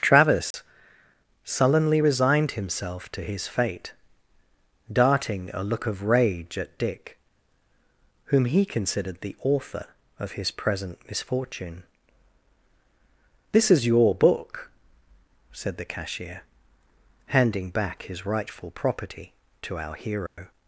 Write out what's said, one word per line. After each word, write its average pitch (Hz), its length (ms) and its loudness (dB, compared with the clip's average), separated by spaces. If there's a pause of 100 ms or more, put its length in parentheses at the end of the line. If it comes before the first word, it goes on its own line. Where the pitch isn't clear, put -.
Travis - 600 4 (800)
sullenly 156 580 2
resigned 147 540 4
himself 90 580 -8
to - 100 -10
his 95 260 -6
fate, - 460 -4 (960)
darting 110 640 2
a 95 120 -6
look 107 220 -4
of 101 180 -6
rage 104 520 2
at - 220 -8
Dick, - 400 -6 (1080)
whom 135 180 4
he 165 200 2
considered 95 560 -4
the - 220 -8
author 135 440 -2 (320)
of 101 140 -8
his 95 180 -6
present 95 480 -4 (100)
misfortune. 92 760 -6 (1700)
"This 220 180 4
is 127 160 6
your 117 280 6
book," - 560 2 (840)
said 90 240 -6
the 87 80 -8
cashier, 87 580 -10 (840)
handing 104 440 2
back 98 320 -4
his 90 220 -12
rightful 101 460 -6
property - 640 -6 (280)
to 87 160 -6
our 78 160 -8
hero. 98 540 -8 (180)